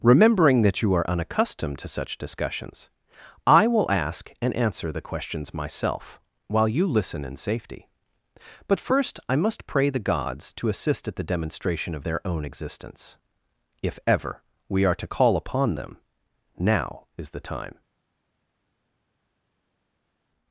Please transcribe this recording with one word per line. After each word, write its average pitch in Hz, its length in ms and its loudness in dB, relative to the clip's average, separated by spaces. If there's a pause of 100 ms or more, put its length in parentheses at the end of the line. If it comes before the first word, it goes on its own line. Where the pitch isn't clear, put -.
Remembering 151 600 8
that 101 180 4
you 98 140 4
are 85 120 2
unaccustomed 85 680 -2
to - 100 -10
such - 300 -4
discussions, - 720 -6 (560)
I 170 220 8
will 233 240 2
ask 82 400 -2 (100)
and 123 140 2
answer 104 360 0
the 78 100 -4
questions - 520 -8
myself, - 680 -4 (280)
while 110 200 2
you 139 200 0
listen 107 360 0
in 67 140 -8
safety. - 500 -6 (800)
But 190 120 2
first - 400 -2 (100)
I 127 60 2
must 190 320 -2
pray 139 240 0
the 127 80 -2
Gods 71 540 -4
to - 160 -2
assist - 380 -2
at 101 100 -8
the 90 160 -4
demonstration 82 600 -4
of 71 120 -8
their 80 220 -4
own 82 200 -2
existence - 760 -10 (640)
if 90 240 -4
ever 101 360 0 (260)
we 95 160 2
are 90 100 4
to - 120 -6
call 120 300 2
upon 120 400 -2
them, - 220 -10 (580)
now 92 480 0 (120)
is 78 140 -8
the - 160 -10
time. 50 300 -8 (2750)